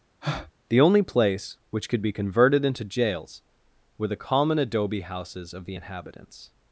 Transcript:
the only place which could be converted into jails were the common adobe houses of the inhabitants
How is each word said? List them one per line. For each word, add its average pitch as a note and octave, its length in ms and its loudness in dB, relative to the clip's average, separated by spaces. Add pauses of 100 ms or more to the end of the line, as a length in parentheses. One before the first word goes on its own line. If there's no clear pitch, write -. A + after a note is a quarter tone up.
(680)
the A#2+ 120 4
only G3+ 220 6
place G2+ 560 0 (120)
which - 180 -4
could A2 140 0
be G#2+ 100 0
converted B2 540 4
into B2+ 180 -2
jails G2+ 580 -4 (560)
were G#2+ 100 -2
the G2 80 -2
common D3 420 0
adobe G#2+ 440 -2
houses F2+ 520 -12
of F#2 120 -12
the F#2+ 100 -10
inhabitants - 800 -14 (200)